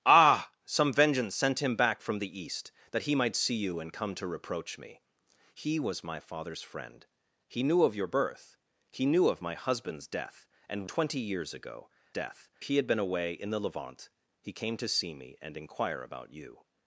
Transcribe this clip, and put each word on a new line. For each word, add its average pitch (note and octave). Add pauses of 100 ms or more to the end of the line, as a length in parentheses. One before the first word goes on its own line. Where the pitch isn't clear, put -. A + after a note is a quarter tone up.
"Ah! C#3+ (160)
some D3
vengeance C3
sent C3+
him B2+
back A2+
from G#2+
the G2
East, - (180)
that A2+
he D3
might B2+
see -
you G2
and E2
come G2+
to G2+
reproach E2+
me. A2 (520)
He D#3
was G#2
my D#2+
father's D#2+
friend. A#1+ (420)
He -
knew E3
of A#2+
your G2
birth: E2 (320)
he -
knew D#3+
of F#2
my E2+
husband's F2
death, - (200)
and G2
twenty D3+
years F#2+
ago, A#1+ (220)
death - (100)
he C#3
had C3+
been A2+
away F2
in G#2
the G#2+
Levant, D#2+ (320)
he G2+
came A2+
to A#2+
see E2+
me C2+
and D2
inquire D#2
about B1
you. C2+ (260)